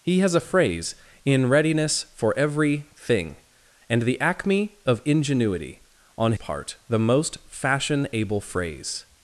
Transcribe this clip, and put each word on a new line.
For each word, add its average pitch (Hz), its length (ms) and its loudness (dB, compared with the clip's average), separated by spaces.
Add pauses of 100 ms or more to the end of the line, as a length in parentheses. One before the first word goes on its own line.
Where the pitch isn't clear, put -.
He 180 180 2
has 185 160 2
a 165 60 4
phrase 95 540 0 (300)
in 131 240 4
readiness 156 540 2
for - 340 -2
every 147 480 0 (100)
thing 85 400 -2 (540)
and 117 140 2
the 123 160 0
acme 196 680 -2
of 120 180 0
ingenuity 123 760 0 (360)
on 113 160 2
part - 440 -6 (100)
the 113 120 0
most 123 400 0 (100)
fashion 143 640 -2
able 104 280 -2
phrase. 82 640 -8 (180)